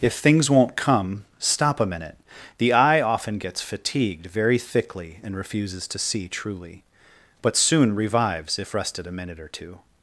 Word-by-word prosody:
If 120 Hz, -2 st, +2 dB
things 150 Hz, -1 st, +4 dB
won't 130 Hz, -3 st, +5 dB
come, 100 Hz, -7 st, 0 dB
stop 145 Hz, -1 st, +1 dB
a 115 Hz, -, +2 dB
minute; 85 Hz, -5 st, -9 dB, 0.4 s
the 120 Hz, +1 st, +2 dB
eye 155 Hz, +6 st, +6 dB
often 110 Hz, -2 st, -2 dB
gets 95 Hz, -2 st, -7 dB
fatigued 100 Hz, -, -4 dB
very 110 Hz, +6 st, +1 dB
thickly 100 Hz, -8 st, -5 dB
and 100 Hz, -4 st, -9 dB
refuses 95 Hz, -2 st, -7 dB
to 100 Hz, -, -7 dB
see 100 Hz, -3 st, -2 dB
truly, 90 Hz, -1 st, -10 dB, 0.6 s
but -, -, 0 dB
soon 140 Hz, -10 st, +5 dB
revives 105 Hz, -7 st, -1 dB
if -, -, -10 dB
rested 90 Hz, -1 st, -5 dB
a -, -, -12 dB
minute 90 Hz, -2 st, -11 dB
or 80 Hz, -, -16 dB
two. 90 Hz, +1 st, -14 dB
105 Hz, 170 wpm, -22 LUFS, 90-120 Hz, 0.6 s, eye